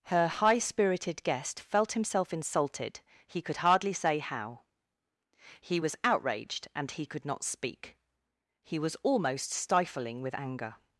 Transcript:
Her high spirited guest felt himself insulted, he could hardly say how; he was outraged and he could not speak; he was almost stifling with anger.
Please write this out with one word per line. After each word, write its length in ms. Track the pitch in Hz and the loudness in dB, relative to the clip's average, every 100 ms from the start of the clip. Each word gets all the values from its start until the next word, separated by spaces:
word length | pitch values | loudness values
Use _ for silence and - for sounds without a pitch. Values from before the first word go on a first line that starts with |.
Her 220 | - 175 170 | 4 4 4
high 320 | - 214 233 | 6 6 6
spirited 640 | - - 196 180 - 160 | 2 2 2 2 -2 -4
guest 360 | - 135 - - | -2 -2 -4 -10
felt 340 | - 208 220 | 0 2 2
himself 400 | 226 214 202 180 | 0 0 0 0
insulted, 680 | 165 - 170 143 - 117 - _ - _ | -4 0 2 2 -2 -8 -8 _ -20 _
he 140 | 180 | -8
could 160 | - 151 | -4 0
hardly 360 | 175 185 196 | 4 4 2
say 260 | 185 165 151 | 0 0 0
how; 420 | 139 127 110 120 _ _ _ _ _ _ _ _ - - | -2 -6 -8 -12 _ _ _ _ _ _ _ _ -20 -20
he 200 | - 175 | -4 -2
was 200 | 156 - | -2 0
outraged 680 | 240 214 131 110 - - - | 2 2 2 -2 -6 -10 -8
and 160 | - 143 | -6 -6
he 140 | - 147 | -6 -8
could 180 | - | -6
not 200 | 143 135 | -6 -6
speak; 520 | - - 127 - - _ _ _ _ _ _ _ | -6 -6 -8 -8 -20 _ _ _ _ _ _ _
he 160 | _ 160 | _ -4
was 180 | 156 - | -2 0
almost 480 | 262 262 147 135 - | 2 2 2 -2 -6
stifling 720 | - - 202 180 139 117 120 | -8 2 2 2 -6 -6 -6
with 120 | 131 - | -6 -6
anger. 400 | 135 127 113 - _ | -6 -6 -8 -12 _